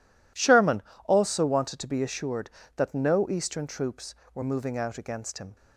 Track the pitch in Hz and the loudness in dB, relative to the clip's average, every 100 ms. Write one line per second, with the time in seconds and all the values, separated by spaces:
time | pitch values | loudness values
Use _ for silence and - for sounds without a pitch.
0 | _ _ _ - - 240 190 110 - - | _ _ _ -2 6 8 8 0 -4 -16
1 | - 196 202 - 151 135 131 - 135 135 | 2 4 4 0 2 2 -2 -10 -6 -4
2 | 131 - 143 120 107 - - - 139 139 | -4 -4 -6 -6 -8 -18 -20 -4 -2 0
3 | 139 180 202 185 - 160 147 - 131 - | 2 2 2 -2 -4 -8 -10 -6 -6 -6
4 | - - _ 139 131 135 123 120 117 113 | -18 -18 _ -8 -4 -4 -4 -4 -6 -8
5 | 117 113 113 - 98 107 _ | -10 -10 -10 -12 -14 -18 _